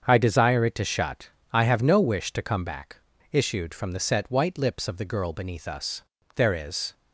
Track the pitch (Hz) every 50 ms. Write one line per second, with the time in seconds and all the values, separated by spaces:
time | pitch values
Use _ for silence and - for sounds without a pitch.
0 | - - 127 117 113 117 98 127 117 120 127 120 117 117 - - 101 - - -
1 | 87 71 65 _ - - _ _ _ _ - 117 113 117 127 110 120 143 185 214
2 | 196 123 104 87 - - _ - - - 110 95 87 90 76 67 71 _ - _
3 | _ _ _ _ _ _ - 143 120 - - 101 85 80 - - 113 95 87 95
4 | - - 127 107 98 - 123 127 151 180 - - 135 123 - - - - 92 90
5 | 107 87 120 104 92 85 80 - 92 92 87 80 - - 76 69 - - - -
6 | _ _ _ _ _ _ _ - 127 110 92 80 76 73 - - - - - _
7 | _ _